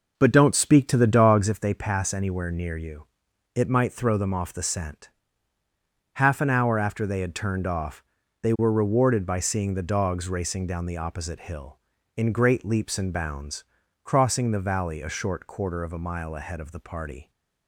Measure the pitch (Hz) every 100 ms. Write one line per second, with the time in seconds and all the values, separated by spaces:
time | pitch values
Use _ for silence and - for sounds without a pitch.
0 | _ _ 135 143 143 - - 151 131 123
1 | 117 117 113 107 101 101 104 101 107 95
2 | 95 98 98 90 87 85 87 80 80 73
3 | - _ _ _ _ - 117 127 120 -
4 | 120 104 98 92 87 - - 95 78 -
5 | - _ _ _ _ _ _ _ _ _
6 | _ - 139 135 143 127 120 110 104 -
7 | 104 98 90 - 104 95 92 85 76 -
8 | _ _ _ _ 113 113 113 110 104 113
9 | 131 113 90 92 - 110 98 95 87 101
10 | 95 90 90 90 87 95 90 87 87 85
11 | 82 90 82 80 - 76 67 - _ _
12 | _ - 113 110 123 127 98 110 - -
13 | 95 85 78 71 73 - _ _ _ _
14 | - 139 127 - 120 104 95 95 87 78
15 | 71 - 101 87 - - 95 85 85 85
16 | 87 87 80 78 76 85 78 82 - 85
17 | 76 65 - _ _ _